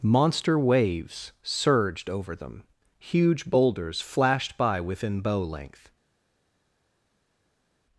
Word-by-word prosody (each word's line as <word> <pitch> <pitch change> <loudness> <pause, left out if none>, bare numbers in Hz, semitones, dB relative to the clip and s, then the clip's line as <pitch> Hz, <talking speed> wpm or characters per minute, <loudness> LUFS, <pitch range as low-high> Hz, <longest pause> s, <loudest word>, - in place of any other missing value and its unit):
Monster 150 +8 +3
waves 125 - 0
surged - - 0
over 95 -2 -7
them, - - -15 0.3
huge 170 -2 +1
boulders 115 - +1
flashed 135 0 0
by 115 -8 0
within 95 +3 -5
bow 100 -1 -2
length. 75 -5 -12
110 Hz, 90 wpm, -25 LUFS, 90-135 Hz, 0.3 s, Monster